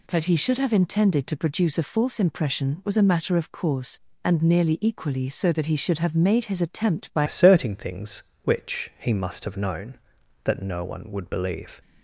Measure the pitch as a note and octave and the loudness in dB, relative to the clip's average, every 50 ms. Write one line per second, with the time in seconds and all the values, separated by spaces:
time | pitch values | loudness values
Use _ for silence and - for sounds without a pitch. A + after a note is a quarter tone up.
0 | _ - - E3 D#3 F#3 F3 D3+ - - B3+ B3+ C4+ A#3+ A#3 F#3+ F3+ - - G#3 | _ -2 -2 -2 2 2 2 2 2 0 0 0 0 2 2 2 2 2 2 2
1 | G#3+ G3+ E3+ D3 C3+ - D#3 - - D3+ D3 - F3+ D#3+ - - D3 - - A3 | 2 4 2 0 0 -2 -4 -2 -2 -2 0 2 0 2 2 -2 -4 -2 -2 -2
2 | A#3 B3+ - - G3 E3 - - D#3 C#3 - - C3+ C3+ D3 F3+ - G#3 F#3+ G#3+ | -2 0 0 0 0 0 0 -2 -2 -2 -2 -2 -2 -2 -2 -2 -4 -2 2 4
3 | G3+ G3 F3+ E3 - - F3+ E3+ D#3+ - - - - D#3+ C#3 C3 B2+ - - - | 4 4 4 2 0 0 0 0 -2 -4 -8 -4 -2 -2 0 -2 -4 -8 -10 -10
4 | - - - _ - F3+ F3 D#3 E3 E3 E3+ F3 E3+ D#3+ D#3+ - - A3+ - - | -14 -20 -20 _ 0 0 2 4 4 4 4 4 4 2 0 0 0 -2 -2 -2
5 | - D3 C3 C3 B2+ C3 - - - F3 D#3+ D#3+ D3 D#3 D#3 C#3 - - E3 D3+ | -6 -4 -4 -2 -4 -4 -4 0 0 0 0 0 0 0 -2 0 0 -2 0 0
6 | E3 E3+ D#3 E3 E3+ F#3+ G#3+ A#3+ - - G3+ F3 F3 E3 - - G#3+ A3 E3 - | 0 0 2 2 2 4 2 0 0 -2 -2 -4 -4 -4 -4 -2 0 0 0 -2
7 | - - _ D#3 D3 C#3+ - - - F#3 G3 - - A2+ G2 - - F2+ F#2 F#2+ | -6 -4 _ 0 0 0 2 6 8 8 8 8 4 -2 -6 -6 -8 -8 -8 -6
8 | G#2 - - - - _ _ _ _ - A2 - - - - - - - _ _ | -8 -8 -10 -12 -14 _ _ _ _ 0 0 0 -2 -10 -8 -8 -8 -12 _ _
9 | - B2+ A2 G2 F#2+ F2+ - - - G#2 G2 G2 G2+ G2 E2+ D#2+ G2+ A#2+ B2+ - | -2 -2 0 0 -2 -4 -6 -6 -8 -8 -6 -4 -4 -4 -4 -6 -10 -12 -16 -18
10 | _ _ _ _ _ _ _ _ _ - - - G2 G2 F2+ F2 F2 F2+ F#2+ F2+ | _ _ _ _ _ _ _ _ _ -2 -2 -2 -4 -6 -4 -4 -6 -6 -8 -10
11 | F2+ - G2+ G2+ F2 - - F#2 F#2 F#2 F2 E2 - - - - _ _ _ - | -10 -8 -8 -8 -6 -6 -6 -4 -4 -4 -6 -8 -10 -16 -18 -20 _ _ _ -20